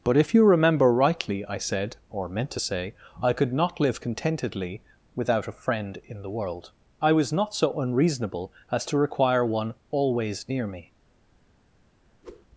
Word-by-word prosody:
"But 125 Hz, +3 st, +3 dB
if 155 Hz, +7 st, +4 dB
you 225 Hz, -1 st, +9 dB
remember 160 Hz, -, +7 dB
rightly, 120 Hz, -6 st, +1 dB
I 100 Hz, 0 st, -6 dB
said, 100 Hz, +2 st, -3 dB
or 95 Hz, -4 st, -6 dB
meant 110 Hz, +10 st, -4 dB
to -, -, -6 dB
say, 90 Hz, +4 st, -3 dB, 0.3 s
I 125 Hz, -1 st, +3 dB
could 140 Hz, -4 st, 0 dB
not 175 Hz, +4 st, 0 dB
live 130 Hz, -5 st, +1 dB
contentedly 115 Hz, -, -4 dB, 0.3 s
without -, -, 0 dB
a -, -, -10 dB
friend 105 Hz, -6 st, -4 dB
in 100 Hz, -, -13 dB
the 100 Hz, -, -10 dB
world: 90 Hz, -5 st, -7 dB, 0.3 s
I 155 Hz, 0 st, +5 dB
was 155 Hz, -1 st, +2 dB
not 210 Hz, +4 st, 0 dB
so 190 Hz, -, +1 dB
unreasonable 125 Hz, -, -1 dB, 0.2 s
as -, -, -1 dB
to 145 Hz, -, -1 dB
require 130 Hz, -3 st, +3 dB
one 110 Hz, -1 st, -2 dB, 0.2 s
always 120 Hz, -8 st, -1 dB
near 130 Hz, -3 st, -3 dB
me. 90 Hz, -5 st, -13 dB
125 Hz, 160 wpm, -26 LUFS, 105-150 Hz, 0.3 s, you